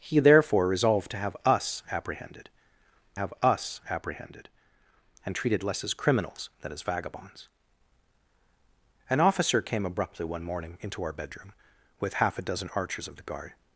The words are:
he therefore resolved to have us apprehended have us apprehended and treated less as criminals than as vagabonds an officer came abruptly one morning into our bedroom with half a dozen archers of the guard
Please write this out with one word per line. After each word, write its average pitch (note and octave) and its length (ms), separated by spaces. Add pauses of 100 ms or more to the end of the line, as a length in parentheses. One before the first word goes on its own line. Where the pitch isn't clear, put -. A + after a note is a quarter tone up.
he - 180
therefore C#3 480
resolved F#2+ 440
to G2+ 60
have G2+ 280
us - 460
apprehended - 580 (640)
have G2 280
us - 460
apprehended - 600 (760)
and G2 120
treated G#2+ 260
less G2 220
as G2 100
criminals - 560 (120)
than D2+ 100
as D2+ 100
vagabonds - 680 (1600)
an C3+ 120
officer E3+ 420
came G#2 240
abruptly F2+ 400
one E2+ 180
morning E2+ 380
into F#2+ 220
our D#2 80
bedroom D2+ 420 (460)
with G2 140
half - 260
a - 20
dozen F#2 320
archers F2+ 340
of D2+ 100
the - 40
guard D2 320 (220)